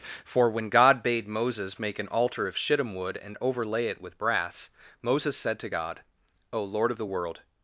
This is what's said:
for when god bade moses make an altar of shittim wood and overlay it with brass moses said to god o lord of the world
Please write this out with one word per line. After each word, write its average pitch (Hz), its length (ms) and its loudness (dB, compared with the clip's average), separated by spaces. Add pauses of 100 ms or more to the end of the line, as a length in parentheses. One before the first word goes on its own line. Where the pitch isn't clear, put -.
(240)
for 120 240 4
when 110 200 -2
god 120 340 8
bade 117 240 0
moses 110 520 -2
make 107 200 -4
an 101 80 -8
altar 117 400 0
of - 100 -6
shittim 131 380 0
wood 92 220 -4
and 104 220 -12
overlay 120 480 0
it 101 140 -6
with 90 160 -12
brass 101 520 -2 (340)
moses 139 340 2
said 110 220 -2
to 113 100 -8
god 82 360 -4 (500)
o 110 100 -2
lord 107 300 0
of 117 80 -4
the 110 80 -4
world 87 380 -6 (200)